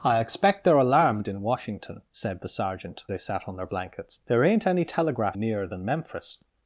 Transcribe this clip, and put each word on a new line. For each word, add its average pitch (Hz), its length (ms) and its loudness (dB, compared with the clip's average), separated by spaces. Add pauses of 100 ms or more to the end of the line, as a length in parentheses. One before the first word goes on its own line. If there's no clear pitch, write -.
"I 117 160 4
expect 196 440 2
they're 165 140 8
alarmed 131 500 4
in 101 160 -6
Washington," 104 640 -6
said 92 320 -6
the - 60 -10
sergeant, 95 600 -6
they 95 100 -6
sat - 300 -6
on 95 80 -8
their 92 100 -6
blankets. - 640 -8
"There 120 160 4
ain't 208 240 4
any 180 160 2
telegraph 117 540 -2
nearer 104 300 -2
than 92 160 -8
Memphis. 123 540 -6 (300)